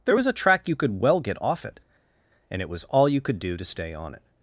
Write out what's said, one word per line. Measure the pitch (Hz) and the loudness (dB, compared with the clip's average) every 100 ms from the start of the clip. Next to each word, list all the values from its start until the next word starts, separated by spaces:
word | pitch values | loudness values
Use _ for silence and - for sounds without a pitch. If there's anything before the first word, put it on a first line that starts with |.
There | - | 4
was | 214 262 | 2 2
a | |
track | 233 190 185 - | 2 2 2 2
you | 151 | -2
could | 131 98 | -2 2
well | 120 175 | 2 2
get | 120 104 | 0 -4
off | 120 165 - | -2 -4 -8
it, | - _ _ _ _ _ _ _ | -16 _ _ _ _ _ _ _
and | 95 | -8
it | 85 | -6
was | 87 - | -8 0
all | 135 143 | 4 4
you | 143 | 2
could | 139 101 | -2 -4
do | 92 87 | -4 -4
to | |
stay | 92 - 82 | -6 -8 -8
on | 78 80 - | -10 -12 -14
it. | _ _ | _ _